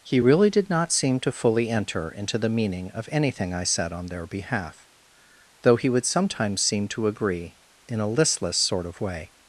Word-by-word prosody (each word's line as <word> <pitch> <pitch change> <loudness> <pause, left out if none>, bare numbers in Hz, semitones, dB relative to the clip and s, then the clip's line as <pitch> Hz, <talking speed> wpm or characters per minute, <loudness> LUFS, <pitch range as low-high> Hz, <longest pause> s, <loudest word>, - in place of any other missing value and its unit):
He 130 - +1
really 145 +12 +6
did 205 -2 +1
not 165 0 +1
seem 130 -3 +3
to 140 - -1
fully 115 -1 +1
enter 100 -7 -3
into 100 +5 -4
the 115 +1 -1
meaning 100 -5 -3
of 115 +2 -9
anything 130 -11 -1
I 90 0 -5
said 85 -1 +1
on 90 +1 -9
their 90 -1 -9
behalf, 95 +1 -7 0.7
though 120 -1 +7
he 130 +2 0
would 125 -1 +1
sometimes 110 - 0
seem 100 -1 +2
to 115 0 -3
agree 100 -6 -3 0.3
in 110 -2 -5
a 105 - -1
listless 115 - +2
sort 90 -1 +2
of 85 - -12
way. 90 -7 -7
110 Hz, 195 wpm, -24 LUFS, 90-125 Hz, 0.7 s, though